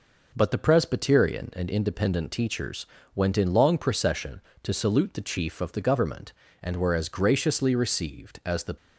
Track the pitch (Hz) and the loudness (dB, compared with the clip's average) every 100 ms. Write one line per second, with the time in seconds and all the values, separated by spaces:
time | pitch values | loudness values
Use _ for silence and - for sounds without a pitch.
0 | _ _ _ - 107 113 - 165 - 120 | _ _ _ 0 0 2 4 4 4 -4
1 | - 135 90 - - - 87 104 101 - | 4 4 4 0 -8 -6 -2 0 0 0
2 | 104 87 78 - 113 - 64 - - - | 0 0 -2 -4 -4 -4 -6 -8 -14 -18
3 | _ - 95 95 90 98 143 170 - - | _ 0 2 4 4 4 4 2 0 0
4 | 87 85 - 95 _ _ - 98 107 110 | 0 -2 -8 -12 _ _ -6 -2 2 2
5 | 196 - - - 80 - 87 - 110 131 | 0 -6 -6 -4 -4 -4 -6 -2 0 2
6 | 87 - - _ _ _ - 90 90 82 | 0 -4 -16 _ _ _ -8 -2 0 0
7 | 80 - 101 135 160 - 131 123 120 - | -2 0 2 2 0 0 0 2 0 -2
8 | 85 64 - - - 87 - 85 _ | -4 -10 -18 -12 -4 -4 -4 -10 _